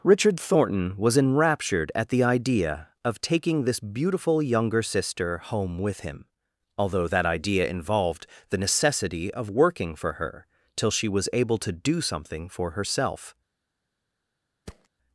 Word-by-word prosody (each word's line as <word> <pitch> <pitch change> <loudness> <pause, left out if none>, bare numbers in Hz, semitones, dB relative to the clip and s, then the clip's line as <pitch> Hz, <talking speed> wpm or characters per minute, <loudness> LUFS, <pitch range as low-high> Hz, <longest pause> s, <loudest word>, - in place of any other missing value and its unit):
Richard 200 -1 +6
Thornton 100 - +2
was 115 +5 +3
enraptured 145 - +3
at 115 0 -2
the 125 0 +3
idea 115 - +1 0.2
of 115 -4 -2
taking 165 -4 +1
this 125 -2 0
beautiful 160 - 0
younger 115 -4 +1
sister 90 -4 -2
home 95 -2 -5
with 100 +1 -4
him, - - -11 0.5
although 95 -3 0
that 90 -2 +2
idea 90 +4 +1
involved 90 0 -2 0.2
the 100 - -1
necessity 100 - +1
of 120 -4 -7
working 95 - +2
for - - -4
her - - -8 0.3
till 110 - +2
she 110 0 +1
was 100 -2 0
able 120 -2 +1
to 100 -1 -5
do 145 - -1
something 85 - -5
for 90 -3 -6
herself. 100 +2 -3
105 Hz, 140 wpm, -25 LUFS, 90-130 Hz, 0.5 s, Richard